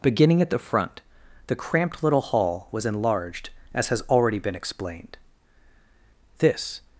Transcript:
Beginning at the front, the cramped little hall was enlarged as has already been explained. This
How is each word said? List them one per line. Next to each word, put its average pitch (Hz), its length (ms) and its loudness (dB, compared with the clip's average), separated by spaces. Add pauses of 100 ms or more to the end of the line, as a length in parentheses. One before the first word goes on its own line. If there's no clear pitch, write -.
Beginning 151 400 4
at 175 80 2
the - 80 -2
front, - 440 -2 (460)
the - 80 -2
cramped - 460 -2
little 143 200 4
hall 95 520 -2
was 110 140 -6
enlarged 104 640 -2 (240)
as 120 140 -2
has 117 140 -2
already 117 380 2
been 92 160 -4
explained. 87 640 -10 (1200)
This - 420 0 (180)